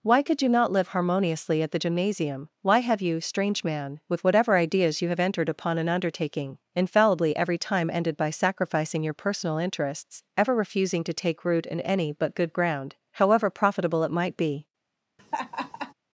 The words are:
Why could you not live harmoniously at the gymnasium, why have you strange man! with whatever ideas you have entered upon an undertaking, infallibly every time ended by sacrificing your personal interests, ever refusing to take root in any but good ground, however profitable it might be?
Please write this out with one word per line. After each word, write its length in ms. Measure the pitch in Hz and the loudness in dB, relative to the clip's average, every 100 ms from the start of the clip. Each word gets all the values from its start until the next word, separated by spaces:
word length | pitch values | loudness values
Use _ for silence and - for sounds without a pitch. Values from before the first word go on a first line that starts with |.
Why 200 | 208 254 | 4 4
could 200 | 285 302 | 4 0
you 60 | 262 | 2
not 240 | 240 233 | 2 2
live 180 | 190 180 | 0 0
harmoniously 720 | 185 180 185 180 160 - 156 | 0 0 2 0 -2 -2 0
at 120 | 160 | 0
the 60 | 165 | -2
gymnasium, 720 | 170 170 196 202 151 135 156 _ | -2 0 -2 -2 -4 -4 -12 _
why 180 | 185 226 | 2 2
have 220 | 240 214 | 2 0
you 180 | 180 165 | 0 -2
strange 440 | - - 202 202 | -4 -2 -2 -2
man! 360 | 165 151 139 147 _ | -4 -4 -6 -12 _
with 160 | 170 | 0
whatever 320 | 185 208 233 185 | 4 4 4 2
ideas 460 | 165 190 170 151 | 4 2 2 0
you 80 | 175 | -2
have 80 | 175 | 0
entered 320 | 185 190 156 | -2 0 -2
upon 300 | 151 175 165 | -2 -2 -2
an 100 | 165 | 0
undertaking, 680 | 175 175 - 156 - 139 135 _ 175 | 0 -2 -4 -6 -4 -8 -10 _ -2
infallibly 600 | 185 214 220 170 165 - | 2 4 4 4 2 0
every 220 | 175 170 | -2 -2
time 320 | - 190 165 | -2 0 0
ended 300 | 170 165 151 | 0 -2 -2
by 120 | 156 | -4
sacrificing 760 | - 185 - 180 160 156 156 | 0 -2 0 -2 -2 -2 -2
your 100 | 156 | -4
personal 440 | 151 202 202 170 156 | -4 -4 -4 -4 -2
interests, 640 | 180 - 143 147 - - _ - | -2 -2 -6 -6 -14 -20 _ 0
ever 180 | 214 | 2
refusing 480 | 240 196 196 185 175 165 | 2 0 0 0 0 -2
to 80 | |
take 320 | 160 180 160 175 | -2 -2 -2 0
root 200 | 170 - | 0 0
in 140 | 151 | -6
any 320 | - 196 156 | -2 0 -2
but 240 | 147 156 - | -2 -4 0
good 160 | 170 | -2
ground, 440 | - 175 143 135 - _ | 0 -2 -2 -6 -14 _
however 360 | - 196 220 202 | 0 4 4 2
profitable 540 | - 202 202 175 165 | 0 0 0 -2 0
it 80 | 160 | 0
might 240 | 165 180 - | 0 -2 -2
be? 320 | 160 143 - _ _ _ _ _ _ - - - - - 285 _ _ _ | -2 -2 -10 _ _ _ _ _ _ -8 -8 -10 -10 -10 -14 _ _ _